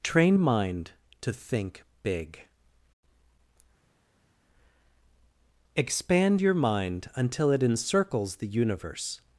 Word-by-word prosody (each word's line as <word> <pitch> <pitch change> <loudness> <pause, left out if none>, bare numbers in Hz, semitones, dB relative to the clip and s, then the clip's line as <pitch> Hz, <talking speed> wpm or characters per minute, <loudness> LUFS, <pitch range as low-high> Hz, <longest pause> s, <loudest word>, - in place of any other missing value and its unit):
Train 175 +4 +5
mind 100 - 0 0.3
to - - -4
think 95 - -6 0.2
big. 80 -4 -6 3.3
Expand 190 +2 +3
your 190 0 +4
mind 100 - -1
until 130 +3 +1
it 140 -1 +2
encircles 120 - +1
the 110 - -7
universe. 110 -3 -3
115 Hz, 85 wpm, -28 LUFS, -, 3.3 s, Train